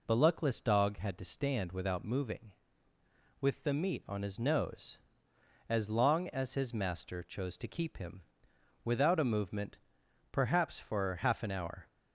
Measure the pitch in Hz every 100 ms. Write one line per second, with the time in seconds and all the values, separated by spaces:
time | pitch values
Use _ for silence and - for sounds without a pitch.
0 | - 113 156 - 151 - - 104 101 104
1 | 104 92 - - 139 127 90 92 92 90
2 | 101 127 123 - 110 _ _ _ _ _
3 | _ _ _ _ 135 - 151 143 190 127
4 | - 98 101 95 123 151 90 - - -
5 | _ _ _ _ _ _ - 117 101 110
6 | 131 160 180 135 131 139 127 117 95 87
7 | - 90 - - 92 - 107 - 165 -
8 | 87 95 - _ _ _ _ _ 117 120
9 | 151 175 131 107 101 104 104 - _ _
10 | _ _ _ - 120 175 - - - 104
11 | 95 87 131 117 104 95 87 - - _
12 | _